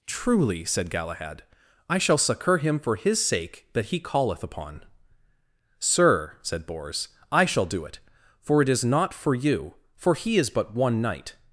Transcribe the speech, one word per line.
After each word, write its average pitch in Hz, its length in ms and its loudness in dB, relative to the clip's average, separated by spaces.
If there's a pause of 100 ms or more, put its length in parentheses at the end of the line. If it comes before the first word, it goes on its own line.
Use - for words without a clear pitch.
Truly, 113 600 0
said 87 240 -2
Galahad, 82 540 -8 (460)
I 175 80 0
shall 170 200 4
succour 175 400 2
him 151 220 0
for 117 160 0
His 214 300 0
sake - 480 -4
that 117 120 0
he 175 140 -4
calleth 127 440 -2
upon. 76 420 -12 (960)
Sir, 107 640 2
said 80 240 -8
Bors, 78 440 -8 (220)
I 170 140 4
shall 117 200 0
do 85 200 -6
it, - 160 -16 (400)
for 147 220 2
it 135 80 4
is 123 140 0
not 143 300 0
for - 200 -2
you, 123 420 -2 (200)
for - 180 2
he 226 240 0
is 135 120 2
but - 240 -2
one 120 280 0
knight. 104 340 -6 (180)